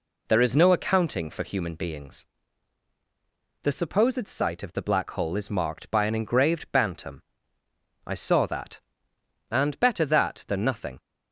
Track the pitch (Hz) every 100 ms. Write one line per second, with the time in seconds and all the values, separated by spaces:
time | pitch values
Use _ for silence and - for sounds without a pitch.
0 | _ _ _ 113 120 131 185 180 - 190
1 | 170 - 80 - 90 98 85 80 87 76
2 | 71 - - _ _ _ _ _ _ _
3 | _ _ _ _ _ _ 143 - 170 202
4 | 247 254 208 - 87 87 87 - 95 95
5 | - - 82 98 - 101 80 80 - 107
6 | 104 110 107 123 147 165 - 135 107 85
7 | - 69 _ _ _ _ _ _ _ _
8 | - 95 - 165 107 73 - - _ _
9 | _ _ _ _ _ 120 147 143 254 214
10 | 143 147 90 - - 95 117 123 73 65
11 | _ _ _